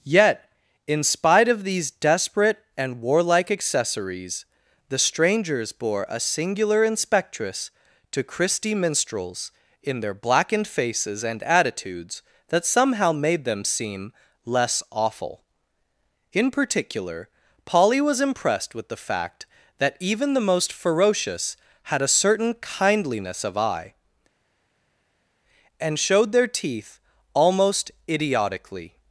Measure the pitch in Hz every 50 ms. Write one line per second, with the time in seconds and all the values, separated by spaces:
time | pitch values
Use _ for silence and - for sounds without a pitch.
0 | _ 135 147 185 214 196 127 - _ _ _ _ _ _ _ _ _ - 151 151
1 | 147 - - - - 160 170 202 233 233 240 214 190 196 190 180 156 - _ _
2 | - 151 160 175 - - _ 208 208 220 214 _ _ _ _ - 135 131 123 123
3 | 113 123 143 165 175 170 170 175 180 - 208 - - - - 131 117 - - -
4 | 98 92 92 92 92 90 - - - _ _ _ _ _ _ _ _ _ 135 131
5 | - - - - 160 180 208 226 202 165 147 120 110 104 - _ 123 110 104 98
6 | 98 - - 117 - - - 156 160 185 202 196 214 208 214 214 220 220 220 214
7 | - _ 220 196 180 _ - - 110 95 92 - - - _ _ _ _ _ _
8 | _ _ - 139 127 - - - 175 190 - - - 214 214 202 180 165 147 -
9 | - - 117 101 90 90 90 - - - _ _ _ _ _ _ _ 143 131 120
10 | 107 104 98 101 - 117 127 - - - 220 208 208 - - - 123 117 107 -
11 | - 107 101 104 117 113 113 107 - 131 165 180 170 123 - - - 95 90 87
12 | 85 87 - - _ _ _ _ _ _ - 175 - - - - 262 269 247 208
13 | 196 170 160 147 143 156 170 165 131 123 107 101 101 - - - 117 107 101 95
14 | 95 107 _ _ _ _ _ _ _ 117 123 123 120 120 - - - _ - 110
15 | 110 110 - - - 64 - _ _ _ _ _ _ _ _ _ _ _ _ _
16 | _ _ _ _ _ _ - 185 240 269 - 285 277 - - 185 120 _ - 110
17 | 95 90 82 85 95 _ _ _ _ _ _ _ _ - - 175 185 214 254 277
18 | 294 294 285 233 277 269 262 - - 147 107 98 - - - 117 107 _ 113 -
19 | - - 104 90 85 87 _ _ - _ _ _ _ _ _ _ 135 139 - _
20 | 185 185 220 214 285 285 277 262 220 190 180 180 - - - - - 180 160 160
21 | 196 214 208 - - - 87 82 - - - _ _ _ _ _ _ - 151 135
22 | 135 131 - - - 196 220 208 226 233 226 _ - - - - 190 196 208 214
23 | 190 139 117 107 95 90 92 - - 104 92 104 110 110 92 82 82 - _ _
24 | _ _ _ _ _ _ _ _ _ _ _ _ _ _ _ _ _ _ _ _
25 | _ _ _ _ _ _ _ _ _ _ _ _ _ _ _ _ 151 160 156 147
26 | - - 190 202 233 214 220 247 247 233 - - - 147 120 107 - - - _
27 | _ _ _ _ _ _ _ 139 156 180 185 190 196 196 202 - - - _ _
28 | _ - 160 147 156 143 127 113 104 98 98 90 - - 98 92 85 87 _ _
29 | _ _